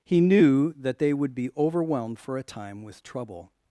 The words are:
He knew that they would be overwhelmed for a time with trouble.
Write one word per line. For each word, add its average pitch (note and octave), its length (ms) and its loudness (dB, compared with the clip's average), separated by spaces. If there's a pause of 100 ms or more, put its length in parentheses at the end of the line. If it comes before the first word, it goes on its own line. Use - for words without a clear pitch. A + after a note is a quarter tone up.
He F3 180 2
knew E3 520 4
that C3 260 -6
they D3 140 0
would C#3 220 -4
be B2+ 200 -6
overwhelmed D3 640 -4
for C3 180 -10
a C3 60 -10
time G2+ 400 -14
with G#2 200 -20
trouble. G2 480 -14 (200)